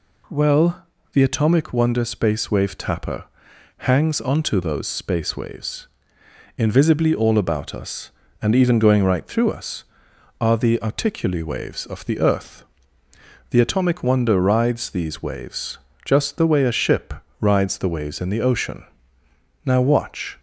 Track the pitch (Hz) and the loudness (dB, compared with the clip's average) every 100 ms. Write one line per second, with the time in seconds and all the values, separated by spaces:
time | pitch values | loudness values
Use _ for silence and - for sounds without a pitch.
0 | _ _ _ 143 151 147 170 170 _ _ | _ _ _ 0 2 4 2 0 _ _
1 | _ 139 131 - 151 170 - 120 120 120 | _ 2 2 2 2 2 0 0 2 0
2 | 117 - 110 107 - 101 98 - - 87 | -2 0 0 0 0 0 0 -2 -4 -4
3 | - 65 - _ - - _ _ - 131 | -4 -8 -10 _ -20 -20 _ _ 0 2
4 | 160 151 127 147 151 98 85 73 - - | 2 -2 -2 -2 0 -2 0 -4 -4 -8
5 | - 87 78 - 50 - - - - _ | -2 -2 -2 -8 -10 -10 -12 -12 -16 _
6 | _ _ _ - - - 110 113 156 156 | _ _ _ -20 -20 -2 2 4 4 2
7 | 160 127 110 110 85 76 - 58 - - | 2 2 2 2 0 -4 -6 -12 -10 -12
8 | - _ _ _ 107 123 123 120 107 104 | -14 _ _ _ 0 4 4 4 4 4
9 | 95 90 - - 240 - - - _ _ | 4 0 -2 -2 -2 -2 -10 -12 _ _
10 | _ _ _ _ 113 113 117 113 110 - | _ _ _ _ 0 2 2 0 -2 -2
11 | 220 - 98 87 80 64 55 - - 92 | -4 -2 -4 -2 -4 -6 -6 -10 -10 -8
12 | - 110 156 85 - - - _ _ _ | -6 0 0 0 -6 -20 -20 _ _ _
13 | _ - - - _ 120 117 190 180 170 | _ -20 -20 -20 _ 2 2 0 -2 -2
14 | 123 127 120 95 92 110 120 120 - 90 | 0 0 2 2 4 2 0 -2 -6 -4
15 | 82 - 76 67 62 - - - _ _ | -4 -6 -8 -8 -10 -10 -10 -12 _ _
16 | - 139 - - 165 151 131 - - 117 | 0 0 0 -2 2 2 2 0 0 0
17 | - - _ _ 104 101 98 - 92 80 | -2 -12 _ _ 2 2 0 -2 -4 -2
18 | 76 - 90 107 127 120 - - - _ | -6 -6 -4 0 0 0 -4 -10 -16 _
19 | _ _ _ _ _ _ 135 127 127 143 | _ _ _ _ _ _ -2 2 4 2
20 | - - - - | 0 -12 -14 -12